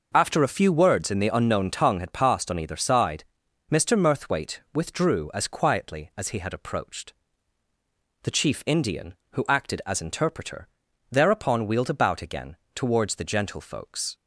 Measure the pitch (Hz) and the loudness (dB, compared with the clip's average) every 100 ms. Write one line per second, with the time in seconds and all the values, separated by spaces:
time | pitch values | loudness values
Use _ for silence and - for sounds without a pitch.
0 | _ 151 165 165 135 - 196 156 180 107 | _ 2 4 2 0 4 4 6 4 4
1 | - 98 104 117 117 104 92 - 143 92 | 0 0 2 2 4 2 0 2 2 2
2 | 90 - 131 101 - 90 78 78 - 123 | -4 0 2 2 -2 -4 -4 -6 0 2
3 | 98 78 - _ _ _ _ 151 - 226 | 2 -4 -14 _ _ _ _ 0 2 4
4 | 165 139 - 85 76 - _ - 165 - | 4 2 -2 -4 -4 -12 _ -4 -4 0
5 | 175 101 76 - - - 160 113 - 78 | 2 2 -2 -6 -6 0 2 2 -4 -12
6 | 76 - - 104 90 87 - 90 - - | -10 -8 -6 -6 -6 -10 -6 -8 -8 -14
7 | - _ _ _ _ _ _ _ _ _ | -16 _ _ _ _ _ _ _ _ _
8 | _ _ - - 156 120 - 160 117 71 | _ _ -4 0 0 0 0 0 0 -6
9 | 82 - _ - 123 139 - 98 - 95 | -10 -16 _ -4 0 0 -2 -8 -4 -4
10 | 82 - 156 - - - - _ _ _ | -4 -4 -4 -4 -14 -14 -18 _ _ _
11 | _ 131 165 214 - 120 104 113 127 143 | _ 2 4 2 0 0 2 0 0 2
12 | 104 85 80 76 65 - _ - 120 117 | 0 0 -6 -10 -10 -16 _ -6 2 2
13 | 104 - 82 104 98 76 - 52 - - | 2 -4 -2 -2 -2 -8 -12 -14 -12 -8
14 | - - | -8 -10